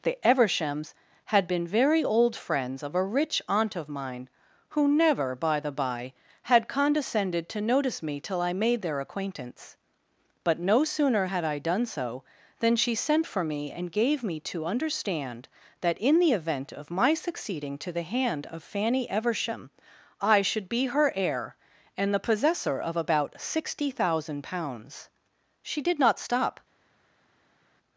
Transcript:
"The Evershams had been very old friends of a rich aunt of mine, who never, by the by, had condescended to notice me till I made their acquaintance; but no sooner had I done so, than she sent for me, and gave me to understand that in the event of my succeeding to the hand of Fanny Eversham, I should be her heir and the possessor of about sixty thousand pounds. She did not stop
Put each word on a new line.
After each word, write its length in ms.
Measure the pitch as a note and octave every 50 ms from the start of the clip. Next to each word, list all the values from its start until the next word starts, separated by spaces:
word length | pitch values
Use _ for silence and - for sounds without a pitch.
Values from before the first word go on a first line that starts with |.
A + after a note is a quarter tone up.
| -
"The 140 | - - - -
Evershams 720 | A3 C4 C4 A#3 G3+ - - E3 D3 C#3+ D3+ D#3 - - _ _ _ _ _ _
had 220 | - - G3+ F#3
been 200 | E3+ F3+ F3 E3+
very 360 | E3 F#3 A3 C4 D4 D#4 D#4+ D4
old 320 | - G#3+ A3+ A#3+ A#3+ -
friends 460 | - - - E3 C#3 B2+ B2+ C3 C3
of 140 | D3+ C#3+ D#3
a 80 | F3+ F#3+
rich 360 | G3 G#3+ C4+ D#4 D4+ - - -
aunt 280 | - F#3+ G#3+ A3 G#3 -
of 120 | F#3 D3
mine, 420 | C#3+ D3 C#3+ C3+ C3 B2+ B2 B2+ _ _ _ _ _ _ _ _ _
who 180 | - D4+ D4
never, 480 | C#4+ C#4+ D4+ E4 D#4+ C4+ D#3+ C#3 B2+ B2+
by 240 | B2 E3 D#3+ D#3 D3+
the 120 | C#3+ D3
by, 420 | C#3 D3 C3+ B2+ B2 A#2+ A#2+ C3 _ _ _ _ _ _
had 260 | _ - B3 A#3 G3+
condescended 800 | - - C4+ C#4+ D4 D4 D4+ C4 - - G#3+ G3 F#3 E3+ E3+ E3 -
to 120 | - G#3+
notice 400 | G#3 A3 B3 C#4 C4+ - E3 -
me 180 | E3 D3+ C#3+
till 220 | C#3+ - - G3 F3
I 140 | F3 F3 F3+
made 260 | F#3+ G#3+ A#3 A#3+ A#3
their 220 | F#3 E3 D3 C#3
acquaintance; 760 | C#3 - - G3+ G3 G3 - - B2+ B2 - - - - - _ _ _ _ _ _ _ _ _ _ _ _ _
but 160 | _ F3 D#3+
no 280 | D#3 F3 F#3 G#3 B3+ D#4
sooner 400 | D4+ - - D4 C4+ A#3 G#3 F#3+
had 200 | F3+ F#3+ F#3 D#3+
I 140 | D#3 D3+ D3
done 260 | C#3 D#3+ F3 G#3 B3
so, 380 | A3+ - D3 B2+ A#2+ A#2+ C3 _ _ _ _ _ _ _ _
than 160 | A#3 A3+ A#3+
she 180 | A3+ - A#3+ A#3
sent 320 | - - - D4+ D#4+ D#4+
for 160 | - - G3+
me, 300 | E3+ D#3 D3+ D3 D3 C#3+
and 200 | - D#3 F3+ F3
gave 300 | - G#3 A3+ C#4 D4+ C4
me 160 | A#3+ G3 E3 D3+
to 240 | _ - - E3+ D#3
understand 840 | E3 G3+ B3+ D#4+ D#4 - - - G#3 F3+ D#3 C#3 B2+ A#2+ A#2 B2 _ _ _ - - _ _
that 180 | - F3 E3 -
in 220 | G3 C4 D4+ E4+
the 120 | F4+ D#4+
event 400 | B3 F3+ D3+ E3 D3 C3 C#3 -
of 200 | - C#3 D3+ -
my 220 | F3 F3+ G#3+ C#4 D#4+
succeeding 640 | D#4 - F4 E4 - - - F#3+ D3 C#3+ C#3 C#3 C#3
to 140 | - F#3
the 120 | D#3 E3+ E3
hand 420 | D#3+ G#3 B3+ C4 A#3+ E3+ C#3+ D3
of 160 | - - E3
Fanny 480 | - - - G3+ G#3 A3+ B3 C4 A#3+ -
Eversham, 640 | - G#3+ A3 A#3+ A3 - - - A3+ G#3 G2 C#3 _ _ _ - - - - _ _ _
I 200 | G3+ G#3+ A3 G3+
should 260 | G3 - - A3 G3 -
be 180 | A#3 A#3 C4+
her 260 | B3 A#3+ D4 D4+ C#4 -
heir 400 | F#3+ F#3+ E3 C3+ B2+ A2+ A#2+ - _ _ _ _ _ _ _ _
and 180 | - G3+ G3+ G3+
the 60 | G3+
possessor 600 | - - A3 G#3 A#3+ D#4 E4+ - - D#3+ C#3 B2
of 160 | - E3 D#3+
about 440 | E3+ D#3+ - D#3+ D3+ D3 - - -
sixty 500 | - - - G#3+ G#3 - - - C#4+ C#4+
thousand 560 | - - G#3 F3 E3 D#3+ D3+ - D3 C#3+ C#3
pounds. 640 | - F#3+ F3+ E3 C#3+ B2 A2 A2 B2 - - - _ _ _ _ _ _ _ _ _ _ _
She 180 | _ - - D#4
did 180 | C4 E4+ F4
not 220 | C#4+ C#4+ A3+ G3 -
stop 400 | - - B3 B3+ B3 A#2+ - - _ _ _ _ _ _ _ _ _ _ _ _ _ _ _ _ _ _ _ _ _ _ _ _ _ _ _